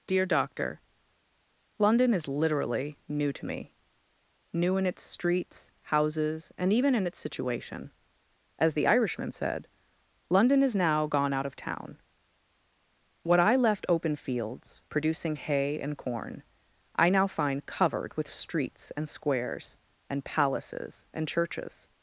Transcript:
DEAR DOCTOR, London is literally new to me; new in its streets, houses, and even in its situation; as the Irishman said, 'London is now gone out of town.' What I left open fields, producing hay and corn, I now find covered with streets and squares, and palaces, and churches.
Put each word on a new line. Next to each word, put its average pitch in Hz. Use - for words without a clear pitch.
DEAR 185
DOCTOR, 143
London 233
is 175
literally 143
new 147
to -
me; 82
new 175
in 190
its -
streets, -
houses, 151
and 185
even 254
in 196
its 175
situation; 123
as 160
the 135
Irishman 214
said, -
'London 247
is 247
now 156
gone 143
out 135
of 139
town.' -
What 175
I 208
left 226
open 165
fields, 123
producing 156
hay 143
and 147
corn, -
I 175
now 196
find 143
covered -
with -
streets -
and 151
squares, -
and 139
palaces, -
and 156
churches. -